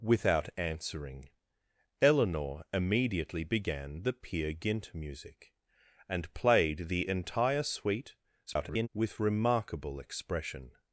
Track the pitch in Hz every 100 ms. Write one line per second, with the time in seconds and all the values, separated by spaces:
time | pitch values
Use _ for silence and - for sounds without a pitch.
0 | 110 117 101 80 76 - 87 80 - 80
1 | 71 67 65 _ _ _ _ _ _ _
2 | 139 151 104 80 71 71 - 95 90 110
3 | 127 90 78 82 80 113 95 71 69 76
4 | 113 - - 82 78 78 107 107 - 85
5 | 76 67 69 - - _ _ _ _ _
6 | - 92 82 - 120 113 80 76 82 90
7 | 90 95 87 117 127 143 147 - 104 107
8 | - _ _ _ - 76 - 110 113 104
9 | 113 - 107 104 117 120 - 78 73 69
10 | - - - 85 - 71 65 _ _